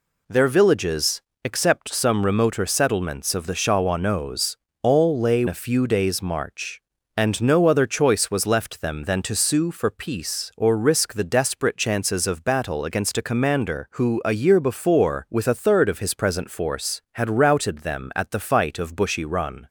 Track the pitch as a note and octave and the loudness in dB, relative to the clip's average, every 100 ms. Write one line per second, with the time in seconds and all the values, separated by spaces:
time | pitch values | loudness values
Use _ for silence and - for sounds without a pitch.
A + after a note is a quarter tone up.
0 | _ _ _ A#2 C3+ D3 G3+ C#3+ F2 D#2 | _ _ _ 2 4 6 4 4 0 -2
1 | - - _ _ - - F3 - - - | -2 -4 _ _ -8 0 0 0 -2 -2
2 | B2 G#2+ G2 G#2 A#2 A2 F#2 - C#3 G2+ | 0 2 2 2 0 0 -2 0 2 0
3 | F2 C#2+ - F#2+ E2+ F2+ - G2 F#2 E2+ | -2 -6 -4 -4 -4 -4 0 2 2 0
4 | G2 F#2+ C#2 C2 - - _ _ A#2 D3 | 0 -2 -4 -6 -6 -8 _ _ 2 4
5 | E3 C#3 A#2 A#2+ B2 E2+ - B2 B2+ G#2 | 4 2 2 2 0 -4 -2 0 2 2
6 | F#2+ F2+ F2+ D#2+ C#2 - - - _ _ | 0 -2 -4 -4 -6 -10 -14 -14 _ _
7 | _ - G#2+ G#2 A#2+ D#3+ E3+ C#3+ C3 - | _ -2 0 2 2 4 4 4 0 2
8 | C#3+ G#2 - G2 G#2 A2+ - - E2 D2+ | 2 2 0 -2 0 0 -2 -8 -6 -6
9 | D2+ F#2+ - G#2+ - D3+ E3+ - A2 _ | -2 -2 -2 -2 0 0 -2 -2 -4 _
10 | - G#2+ D2+ - - - A2 A2 B2 D#3+ | -8 -8 -6 -8 -10 0 2 4 2 2
11 | - G#2 F2+ B2 C3 - C3 - A#2 G#2 | -2 -4 0 0 0 -2 -2 -2 -2 0
12 | - F#2+ G2 E2 - C3+ A2+ D2+ D2+ G#2 | 0 -2 -2 -2 -2 -2 -2 -4 -2 -2
13 | G2+ - - A#2+ C#3 C#3+ F#2 D2 C#2+ - | -2 -4 -4 -2 0 0 -2 -6 -8 -2
14 | A#2+ A#2 G2+ A2 D3 F#3+ C3+ - F3 D#3+ | 0 0 -2 0 4 4 2 -2 2 4
15 | F2+ C#2+ - A2+ A#2 A#2 G#3+ G3+ A#2+ E2+ | 2 0 -4 -2 0 0 2 4 2 0
16 | G2 - G#2 F2+ - - D#2+ C#2 - - | -6 -2 -2 -2 -8 -4 -4 -4 -6 -8
17 | _ - A2+ A2 D3 D3 - D2+ E2+ C#2 | _ -6 -2 4 4 4 0 -4 -6 -6
18 | C2 - - G#2+ - B2+ D#2+ - E2 E2+ | -6 -6 -4 -6 0 2 2 -4 -8 -2
19 | G2 - D#2 F2 D2+ C2+ C#2 | -2 -2 -4 -4 -4 -10 -18